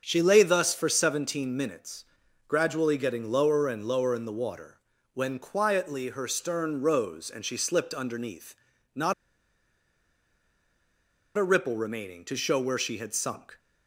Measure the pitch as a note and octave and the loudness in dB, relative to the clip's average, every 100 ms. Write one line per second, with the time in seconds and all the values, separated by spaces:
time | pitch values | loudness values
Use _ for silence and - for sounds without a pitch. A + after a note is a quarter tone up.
0 | - E3+ F3 G#3 F3+ F3 E3 - D#3 - | 0 2 8 8 10 6 4 0 0 2
1 | D#3+ D3 C3+ D3 C3 B2+ B2+ E2+ - - | 2 2 -2 -4 -4 -4 -4 -8 -14 -16
2 | - _ _ _ _ D3 D#3+ D#3 D#3+ C#3+ | -18 _ _ _ _ 0 0 2 2 2
3 | C3 A#2+ A2 B2+ D3 D3 C#3+ A2 G#2+ B2+ | 0 -2 -2 2 4 2 0 -2 -2 0
4 | B2+ A#2+ A2+ G#2+ A#2+ E2+ D2+ _ _ _ | 0 -2 -4 -4 -6 -6 -16 _ _ _
5 | _ B2+ C3 C3 - G3 G#3+ G3 E3+ C#3 | _ -6 -4 -6 -6 0 2 2 -2 -6
6 | B2+ B2+ A#2+ - E3+ E3+ D#3+ C#3+ D3 D3 | -6 -6 -6 -4 -4 -4 -2 0 2 2
7 | G2+ D#2+ - A#2 - A#2+ - F3 E3+ D3+ | 0 -8 -14 -10 -8 -4 0 0 0 -8
8 | B2+ A#2 A#2+ D#2+ - - _ _ _ B2+ | -6 -6 -8 -10 -18 -20 _ _ _ -4
9 | D#3+ - _ _ _ _ _ _ _ _ | -2 -4 _ _ _ _ _ _ _ _
10 | _ _ _ _ _ _ _ _ _ _ | _ _ _ _ _ _ _ _ _ _
11 | _ _ _ G#3+ F#3 F#3 C#3 A2 G#2+ A2+ | _ _ _ -2 2 2 2 -2 -2 -4
12 | G2 F2 F2 C3 - C#3 B2+ B2+ - G#2+ | -8 -14 -8 -4 0 0 2 -2 -2 -6
13 | A2 - C3+ G#2+ - - _ _ | -6 -4 -4 -8 -14 -20 _ _